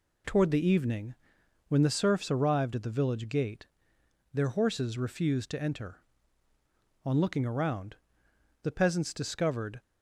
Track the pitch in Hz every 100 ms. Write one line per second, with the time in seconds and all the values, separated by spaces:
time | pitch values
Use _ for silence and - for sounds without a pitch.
0 | _ _ - 202 180 151 175 185 123 110
1 | 107 - _ _ _ _ _ 143 147 -
2 | 202 196 - 135 147 147 131 120 113 113
3 | 135 117 113 143 117 113 - _ _ _
4 | _ _ _ 131 139 131 226 - 123 113
5 | 123 - 165 135 - 151 151 143 101 -
6 | _ _ _ _ _ _ _ _ _ _
7 | 139 135 185 147 123 120 160 110 95 -
8 | _ _ _ _ _ _ 156 - 180 175
9 | 151 - 139 - 165 123 107 117 _ _